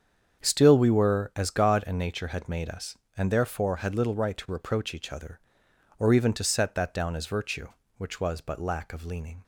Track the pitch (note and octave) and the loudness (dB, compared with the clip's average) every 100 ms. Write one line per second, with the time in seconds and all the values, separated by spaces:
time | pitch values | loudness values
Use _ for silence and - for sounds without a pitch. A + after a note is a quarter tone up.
0 | _ _ _ _ - - C#3+ C#3 A#2+ G#2+ | _ _ _ _ -4 6 8 8 6 6
1 | G#2 G2+ G2+ - F#2 - G#2+ G#2 - F2+ | 4 2 -2 -4 -2 2 4 4 0 -4
2 | F2 - F2 F2+ - E2+ D#2+ - - - | -4 -4 -6 -8 -6 -6 -6 -10 -14 -16
3 | _ - F#2+ A2 B2 - G2+ F2 G2 G2+ | _ -4 0 2 0 0 -2 0 -2 -2
4 | A#2+ G#2 G#2+ F#2+ - F2 - A2 - E2 | -2 0 -4 -4 -8 -10 -4 -4 -4 -10
5 | - C#2+ D#2 - _ _ _ _ _ _ | -10 -12 -12 -16 _ _ _ _ _ _
6 | A2 A#2+ A#2 A2 - - G2+ - F2 F2+ | 4 6 4 0 -2 0 0 0 -4 -2
7 | E2+ E2 D2+ G#2 - - C2 _ _ _ | -4 -4 -4 -6 -6 -10 -10 _ _ _
8 | F#2+ - F2+ E2+ - - F2+ E2 - E2 | -12 -4 -4 -4 -8 -6 -4 -6 -6 -12
9 | E2 F2 D#2 E2+ | -8 -8 -10 -14